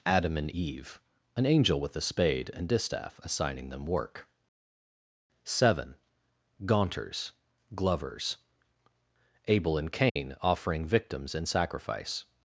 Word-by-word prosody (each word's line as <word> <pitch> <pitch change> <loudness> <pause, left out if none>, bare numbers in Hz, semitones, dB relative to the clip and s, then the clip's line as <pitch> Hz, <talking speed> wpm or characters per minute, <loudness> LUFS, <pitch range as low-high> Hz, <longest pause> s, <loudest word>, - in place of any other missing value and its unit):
Adam 90 -3 +4
and 75 0 -4
Eve, 85 -4 -6 0.3
an 125 - +2
angel 130 - +6
with 70 - -5
a - - -4
spade 65 -1 +1
and 85 0 -6
distaff 115 - -1
assigning 65 -1 -3
them 65 +2 -10
work. 90 +2 -3 1.2
Seven. - - +3 0.7
Gaunters 100 -3 0 0.4
(Glovers). 95 -4 -1 1.1
Abel 85 -7 +4
and 80 +2 -3
Cain 70 -2 +1
offering 85 -3 +1
victims 70 -3 0
in 80 +1 -3
sacrifice. - - -2
80 Hz, 110 wpm, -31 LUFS, 70-95 Hz, 1.2 s, angel